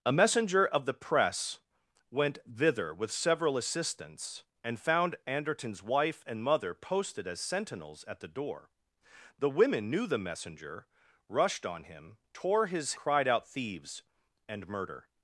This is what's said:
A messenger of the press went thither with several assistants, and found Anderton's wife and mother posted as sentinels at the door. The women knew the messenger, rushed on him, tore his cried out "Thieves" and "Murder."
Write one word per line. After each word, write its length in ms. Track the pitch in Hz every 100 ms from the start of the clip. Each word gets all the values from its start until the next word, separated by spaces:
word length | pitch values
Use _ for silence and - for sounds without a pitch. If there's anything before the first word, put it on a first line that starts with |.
A 80 | 120
messenger 540 | 147 214 233 220 190
of 220 | 190 143 131
the 80 |
press 640 | 127 - 151 92 - - - _ _ _ _ _
went 300 | 123 147 139 -
thither 400 | 113 160 123 82
with 200 | 82 107
several 440 | - 170 165 160
assistants, 880 | 135 - 165 160 - 78 78 - - _ _
and 160 | 117 117
found 360 | - 165 175 - -
Anderton's 560 | 139 151 147 123 95
wife 400 | 101 135 160 -
and 180 | - 110
mother 300 | 123 151 92
posted 540 | 85 - 190 196 - 90
as 120 | 90
sentinels 640 | - 185 214 110 76 76
at 140 | - 98
the 80 | 90
door. 440 | 85 143 71 76 _ _ _ _ - - _
The 120 | 143
women 420 | 139 262 156 104
knew 160 | 170 240
the 100 | 120
messenger, 680 | 90 82 92 76 76 90 - _ _ _ _
rushed 380 | 113 185 - 107
on 160 | 85
him, 340 | - 78 80 110 _
tore 320 | - 180 214
his 300 | 208 175 135 -
cried 320 | 151 143 127
out 180 | 117 -
"Thieves" 560 | 139 117 87 - - _ _ _ _ -
and 180 | 107 95
"Murder." 400 | 101 90 65 - _